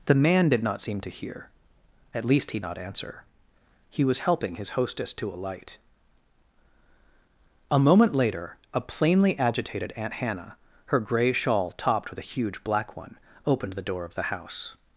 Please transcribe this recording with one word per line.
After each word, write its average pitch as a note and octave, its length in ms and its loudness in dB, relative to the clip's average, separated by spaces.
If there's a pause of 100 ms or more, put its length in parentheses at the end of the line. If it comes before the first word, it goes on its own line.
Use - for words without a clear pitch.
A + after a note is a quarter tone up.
The C#3+ 100 6
man E3 340 6
did A#2 140 2
not G#2 180 -2
seem G2+ 200 -4
to - 80 -8
hear; - 400 -14 (640)
at A2+ 120 -4
least C3 260 2
he A2 100 -4
not F2 160 -6
answer. - 460 -8 (680)
He C#3+ 140 0
was C3 160 2
helping G#2 360 0
his G2+ 140 -8
hostess B2+ 440 -4
to - 160 -6
alight. F#2 480 -10 (1900)
A C#3+ 80 6
moment F3 360 8
later G#2+ 440 -2 (160)
a B2+ 60 0
plainly F#3 580 2
agitated A2+ 580 -2
Aunt A2+ 180 -6
Hannah G2+ 420 -6 (300)
her C3 140 2
gray A#2+ 340 2
shawl G2+ 380 0
topped A2 380 0
with - 80 -10
a - 40 -10
huge G#2+ 420 -6
black G#2+ 320 -2
one - 220 -16 (280)
opened G#2 280 0
the F#2+ 80 -6
door F#2 220 -4
of E2+ 100 -14
the F#2 100 -4
house. - 520 -8 (200)